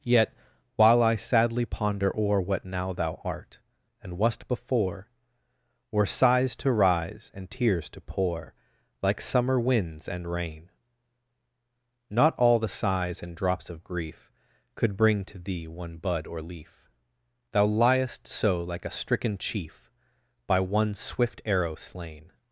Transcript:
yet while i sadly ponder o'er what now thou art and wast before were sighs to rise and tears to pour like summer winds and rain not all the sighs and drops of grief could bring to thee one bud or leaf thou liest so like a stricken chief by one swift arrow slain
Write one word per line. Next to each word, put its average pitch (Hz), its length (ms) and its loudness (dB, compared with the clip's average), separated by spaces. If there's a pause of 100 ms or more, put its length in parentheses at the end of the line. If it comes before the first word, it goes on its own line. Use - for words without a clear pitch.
yet 120 300 2 (420)
while 117 280 6
i 113 120 4
sadly 117 500 2
ponder 101 540 0
o'er 104 240 2
what 92 220 -2
now 92 300 -4
thou 82 300 -4
art 82 360 -6 (420)
and 90 160 -8
wast 110 300 0
before 98 640 -2 (800)
were 104 160 4
sighs 127 500 2
to 135 160 0
rise 90 640 2
and 95 160 -10
tears 98 400 0
to - 100 -14
pour 85 540 -4 (480)
like 98 180 0
summer 127 400 0
winds 101 480 0
and 90 220 -6
rain 85 400 -6 (1400)
not 127 280 4
all 120 220 4
the 107 80 -2
sighs 92 540 -2
and 87 140 -10
drops 92 340 -2
of 80 140 -10
grief 85 460 -6 (460)
could 101 200 0
bring 107 300 2
to - 120 -14
thee 87 280 -6
one 85 320 -10
bud 82 300 -2
or 85 140 -6
leaf 82 480 -14 (600)
thou 104 140 4
liest 123 640 2
so 92 340 0
like 87 240 -6
a 82 60 -4
stricken - 440 -2
chief - 540 -8 (560)
by 95 140 2
one 101 340 0
swift - 500 -4
arrow 90 300 0
slain 80 580 -12 (200)